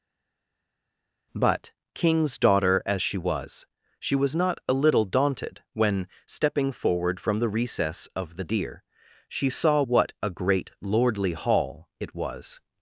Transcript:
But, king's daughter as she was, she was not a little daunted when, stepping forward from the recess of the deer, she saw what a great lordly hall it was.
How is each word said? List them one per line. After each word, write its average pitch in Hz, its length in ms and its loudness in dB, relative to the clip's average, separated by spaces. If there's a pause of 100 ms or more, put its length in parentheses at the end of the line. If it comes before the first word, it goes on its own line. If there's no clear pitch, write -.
(1300)
But, 107 380 0 (220)
king's 160 440 2
daughter 95 480 4
as 98 160 -2
she - 160 -4
was, 82 480 -4 (340)
she - 160 -2
was 135 180 0
not 180 340 -2
a 131 60 2
little 135 300 4
daunted 131 580 -2 (120)
when, 101 340 0 (180)
stepping 139 460 -2
forward 90 480 0
from 107 200 -2
the 113 100 0
recess 98 680 -4
of 82 200 -8
the 90 80 -6
deer, 82 400 -4 (440)
she - 220 -2
saw 151 320 2
what 120 420 2
a 101 80 -2
great 95 500 0
lordly 101 540 0
hall 80 560 -2 (100)
it 92 140 -8
was. 69 460 -8 (220)